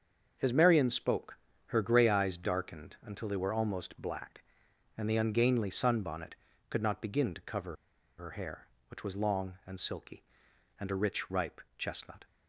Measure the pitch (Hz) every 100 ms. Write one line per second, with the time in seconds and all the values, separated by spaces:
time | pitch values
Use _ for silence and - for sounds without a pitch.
0 | _ _ _ _ 131 127 175 165 127 -
1 | - 110 - - _ _ _ 117 104 120
2 | 117 104 98 87 92 92 - 78 76 -
3 | 110 101 107 101 92 110 110 92 - -
4 | 90 78 - - _ _ _ _ _ -
5 | 107 113 110 107 123 123 101 - 127 117
6 | 90 80 82 - _ _ _ 113 107 101
7 | 107 135 120 80 - 104 87 78 _ _
8 | _ - 87 107 87 76 - _ _ -
9 | 101 95 107 98 95 90 - 92 - 90
10 | - - _ _ _ _ _ _ 98 98
11 | 101 - - 95 85 - - - - -
12 | - - - _